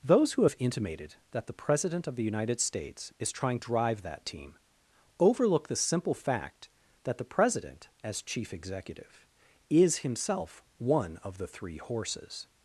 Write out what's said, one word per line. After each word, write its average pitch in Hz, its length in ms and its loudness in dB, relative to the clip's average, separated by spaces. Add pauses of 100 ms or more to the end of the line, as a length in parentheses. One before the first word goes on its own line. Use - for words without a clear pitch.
Those 233 300 6
who 233 120 4
have 156 160 6
intimated 85 560 -2 (160)
that - 160 -4
the - 60 -10
President 165 540 0
of 135 80 -6
the 120 80 -2
United 110 380 0
States - 580 -6
is - 140 -4
trying 123 260 0
drive 117 460 0
that 82 240 -10
team, 71 320 -12 (640)
overlook 202 480 4
the 117 80 -2
simple - 360 0
fact 110 560 -4 (360)
that 127 140 -4
the - 60 -8
President, 78 640 0 (140)
as 107 180 -6
Chief - 320 -8
Executive, - 760 -12 (420)
is 165 280 6
himself 117 680 -4 (140)
one 117 400 2
of 92 200 -10
the 95 80 -4
three 85 300 -10
horses. - 720 -8 (160)